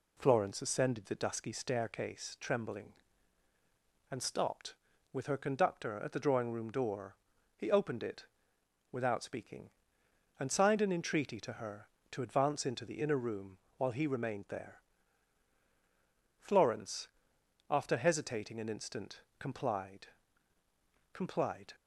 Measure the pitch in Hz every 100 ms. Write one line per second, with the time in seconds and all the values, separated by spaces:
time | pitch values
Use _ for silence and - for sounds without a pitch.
0 | _ _ 143 120 98 - 135 - 131 113
1 | 95 113 107 - - 107 - 120 113 -
2 | 104 101 - - - 123 110 104 - -
3 | _ _ _ _ _ _ _ _ _ _
4 | _ 131 - - 156 - - - _ _
5 | _ 131 123 139 147 135 185 - 127 104
6 | 151 147 143 127 120 117 113 131 120 101
7 | 98 - _ _ _ _ 208 202 - 120
8 | 101 - - _ _ _ _ _ _ 127
9 | 127 117 - 123 - - - _ _ _
10 | _ _ _ _ - - 196 214 202 175
11 | - 165 127 110 - 117 113 101 - _
12 | _ - 117 139 143 147 143 117 107 -
13 | 151 143 120 101 98 95 _ _ 131 120
14 | 143 127 117 104 - 101 101 - _ _
15 | _ _ _ _ _ _ _ _ _ _
16 | _ _ _ _ - 202 139 110 101 -
17 | - _ _ _ _ _ _ 147 - 143
18 | 165 156 - 113 104 113 110 107 - 117
19 | 95 - _ _ 139 - 131 101 95 98
20 | - _ _ _ _ _ _ _ _ _
21 | _ - 190 - 127 98 101 -